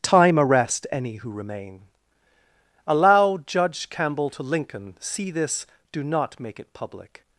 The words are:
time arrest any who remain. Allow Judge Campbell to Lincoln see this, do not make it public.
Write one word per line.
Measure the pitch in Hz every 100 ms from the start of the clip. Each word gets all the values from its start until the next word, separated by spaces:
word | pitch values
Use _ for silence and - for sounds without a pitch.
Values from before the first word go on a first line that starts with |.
time | - 190 175 160
arrest | 139 131 117 - -
any | 139 123 110
who | 117
remain. | 104 104 104 98 95 98 _ _ _ _ _ _ _ _ _ -
Allow | 151 190 202 202 190
Judge | 143 185 175 156 -
Campbell | - 156 147 143
to | -
Lincoln | 131 160 - 104 98 92
see | - - 196
this, | 165 151 - - _ _
do | 156
not | 143 160 139 -
make | 117 -
it | -
public. | - 113 90 95 - _